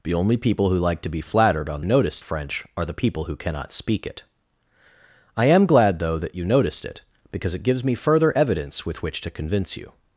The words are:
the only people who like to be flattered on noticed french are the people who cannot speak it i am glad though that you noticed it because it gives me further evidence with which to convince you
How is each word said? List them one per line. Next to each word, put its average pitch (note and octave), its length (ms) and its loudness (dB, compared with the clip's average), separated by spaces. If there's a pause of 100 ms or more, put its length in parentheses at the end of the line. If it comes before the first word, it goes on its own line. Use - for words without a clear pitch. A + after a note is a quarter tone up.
the E2+ 100 -2
only G2 240 2
people G2+ 320 0
who F#2 80 2
like F2 260 0
to F2+ 60 -6
be D#2 120 -4
flattered D#2+ 500 2
on D#2 160 -6
noticed G#2+ 400 0
french - 460 -6 (120)
are E2+ 80 -2
the D#2 80 -6
people D#2+ 320 -2
who C#2+ 120 -6
cannot D#2 360 -6
speak - 340 -4
it - 160 -12 (1120)
i A#2 100 4
am F#3+ 200 6
glad A2 320 6
though E2 200 0
that D#2+ 160 -6
you F2 100 -4
noticed G#2+ 400 0
it - 160 -12 (300)
because F2+ 240 -4
it F2+ 80 -8
gives B2+ 200 0
me B2+ 120 0
further D#3 420 2
evidence E2+ 480 0
with - 180 -6
which D#2+ 200 -4
to E2 80 -6
convince F2+ 460 -4
you - 160 -14 (240)